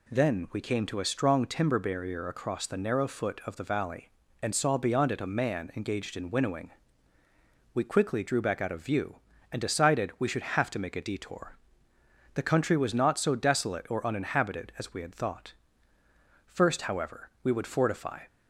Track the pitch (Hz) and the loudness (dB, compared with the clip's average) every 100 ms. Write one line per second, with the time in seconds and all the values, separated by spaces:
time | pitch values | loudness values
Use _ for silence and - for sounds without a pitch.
0 | _ 127 151 101 82 104 - 120 104 104 | _ 4 4 4 -2 -6 0 0 0 -2
1 | 92 - 139 139 117 - 160 120 98 90 | -4 2 4 4 2 0 2 2 0 -4
2 | 92 87 87 - - 92 - 98 104 131 | -4 -4 -6 -6 -6 -6 -6 -4 0 0
3 | 135 - 107 - - - 92 104 92 85 | 0 -2 -4 -4 -10 -10 -2 -2 -2 -6
4 | - _ _ _ 113 - 143 135 123 120 | -16 _ _ _ -4 0 2 2 2 4
5 | 143 104 95 104 127 90 82 - 107 104 | 2 0 -2 -2 -2 -2 -6 -6 -4 -4
6 | 95 92 90 120 120 85 90 - _ _ | -4 -8 -2 0 0 -4 -12 -20 _ _
7 | _ _ _ _ _ _ _ 120 - 202 | _ _ _ _ _ _ _ -2 4 4
8 | 208 113 95 123 110 95 95 85 82 143 | 4 0 0 0 2 0 -2 -4 0 0
9 | 90 - _ - _ 120 107 - 156 139 | 0 -10 _ -20 _ -4 -2 4 6 6
10 | 98 - 123 131 - - 135 110 90 90 | 0 -2 -2 -2 0 0 0 -2 -4 -6
11 | 95 98 - - - - _ _ _ _ | -6 -6 -8 -12 -14 -18 _ _ _ _
12 | _ _ - - - 160 156 160 127 117 | _ _ -6 -4 2 2 4 2 4 4
13 | 135 147 165 123 139 135 110 85 - 110 | 4 4 0 2 2 2 0 -4 -4 -4
14 | 117 107 92 143 107 85 - - - 95 | -2 -4 0 0 0 -4 -10 -12 -10 -8
15 | 85 - 110 82 - - _ _ _ _ | -10 -4 -4 -4 -16 -20 _ _ _ _
16 | _ _ _ _ _ - 175 - - 92 | _ _ _ _ _ 4 4 4 -4 -4
17 | 80 - - _ 131 113 107 - 123 95 | -4 -8 -18 _ 0 0 -2 2 2 0
18 | - - - _ | -8 -10 -16 _